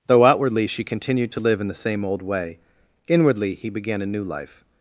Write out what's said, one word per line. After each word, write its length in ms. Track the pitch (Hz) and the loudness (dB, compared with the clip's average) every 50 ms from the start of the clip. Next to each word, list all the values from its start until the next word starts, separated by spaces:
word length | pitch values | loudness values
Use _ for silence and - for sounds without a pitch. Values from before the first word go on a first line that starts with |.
| _ | _
Though 180 | - 127 120 120 | 4 6 8 8
outwardly 420 | 131 139 104 135 127 110 113 107 | 8 6 6 0 -2 0 0 -2
she 160 | 98 - - 110 | -2 -4 -8 -6
continued 480 | - 113 104 - - 131 127 120 117 | -6 -6 -6 -4 -2 -2 -2 -2 -4
to 80 | - | -6
live 240 | 113 110 113 110 98 | -2 0 0 0 0
in 60 | 104 | -2
the 80 | 98 - | -6 -6
same 300 | - - 110 107 104 101 | -6 -6 -4 -4 -2 -2
old 160 | 95 98 92 | -4 -4 -4
way, 380 | 95 95 98 92 87 82 82 _ _ _ _ _ _ _ _ _ _ | -4 -4 -4 -4 -4 -6 -10 _ _ _ _ _ _ _ _ _ _
inwardly 480 | - 170 170 160 147 123 104 104 98 90 | 0 2 4 4 4 2 2 -2 -4 -4
he 140 | - - 110 | -6 -8 -8
began 320 | 101 107 101 113 107 101 | -8 -6 -6 -4 -4 -4
a 60 | 101 | -4
new 160 | 98 101 104 101 | -4 -4 -4 -6
life. 400 | 92 76 73 71 - - _ _ _ _ _ | -6 -8 -10 -10 -14 -18 _ _ _ _ _